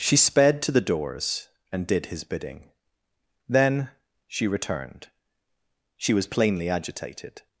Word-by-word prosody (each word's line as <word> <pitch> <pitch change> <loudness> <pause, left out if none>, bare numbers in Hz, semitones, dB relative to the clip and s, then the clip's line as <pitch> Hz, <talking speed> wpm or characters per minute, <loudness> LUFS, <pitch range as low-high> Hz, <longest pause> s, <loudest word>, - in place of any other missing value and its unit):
She 145 - +4
sped 145 0 +7
to 155 - 0
the 125 -3 +4
doors, 75 -9 -3 0.2
and 90 -1 -4
did - - -1
his - - -8
bidding. - - -10 0.8
Then 135 +1 +3 0.4
she 115 - -2
returned. 100 0 -6 0.9
She - - -1
was 100 -2 +2
plainly 100 -5 0
agitated. 90 -2 -8
115 Hz, 125 wpm, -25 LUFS, 95-140 Hz, 0.9 s, sped